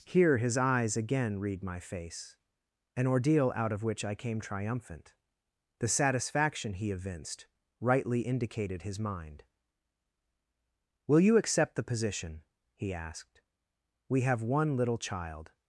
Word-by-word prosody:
Here 175 -6 +6
his 120 +2 0
eyes 125 -4 +2
again 115 -3 -1
read 100 -2 -5
my 90 -2 -7
face, 85 -3 -11 0.6
an 125 +1 +1
ordeal 130 +1 +4
out 115 -1 -1
of 105 0 -4
which 110 -2 -2
I 105 -1 -4
came 110 0 -5
triumphant; 100 -5 -7 0.6
the 120 - -1
satisfaction 135 -1 +2
he 105 +2 -4
evinced 90 -5 -8 0.3
rightly 120 0 +2
indicated 110 -6 -3
his 105 0 -8
mind. 85 -9 -7 1.6
"Will 150 +4 +8
you 220 +5 +8
accept 165 -6 +3
the - - -2
position?" 95 -9 -4 0.3
he 100 -2 -5
asked. 80 -1 -11 0.7
"We 130 +1 +2
have 125 -2 +1
one 145 +4 +1
little 120 -2 +1
child. 85 -7 -8
115 Hz, 135 wpm, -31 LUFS, 100-130 Hz, 1.6 s, Will